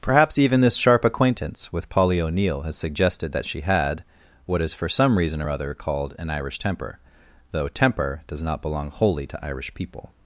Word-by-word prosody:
Perhaps 145 +2 +5
even 130 -2 +5
this 125 -2 +6
sharp 120 -1 +5
acquaintance 125 +1 0
with - - -6
Polly 90 -2 +3
O'Neill 80 -2 -1
has 80 0 +1
suggested 75 -3 +1
that - - -3
she - - -5
had, 80 -3 0 0.4
what 90 -2 -1
is 80 -1 +1
for 85 0 -5
some 130 +2 +5
reason 80 -3 -1
or 75 - -4
other 70 -1 -4
called 70 0 -5
an 80 0 -8
Irish 75 -3 -5
temper, - - -6 0.5
though 75 -3 -3
temper 80 - 0
does 75 +2 -9
not 80 -1 -4
belong 75 -1 -5
wholly 80 -4 0
to - - -12
Irish 70 -2 -8
people. - - -12
80 Hz, 195 wpm, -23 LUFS, 75-105 Hz, 0.5 s, this